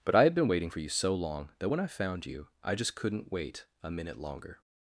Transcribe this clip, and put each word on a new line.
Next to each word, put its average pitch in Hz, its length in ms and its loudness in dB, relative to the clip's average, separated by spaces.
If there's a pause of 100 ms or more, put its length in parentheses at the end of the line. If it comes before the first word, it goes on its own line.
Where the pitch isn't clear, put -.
But 92 120 2
I 113 80 10
had 170 100 6
been 165 160 4
waiting 85 220 2
for 82 140 -4
you 76 80 -4
so 95 260 2
long 76 440 -2
that 95 120 0
when 147 120 0
I 196 60 -2
found 92 400 -4
you, 69 220 -8 (160)
I 98 100 0
just 113 220 -2
couldn't 104 360 -4
wait 85 340 -6 (160)
a 82 80 -6
minute 85 280 -4
longer. 73 400 -8 (240)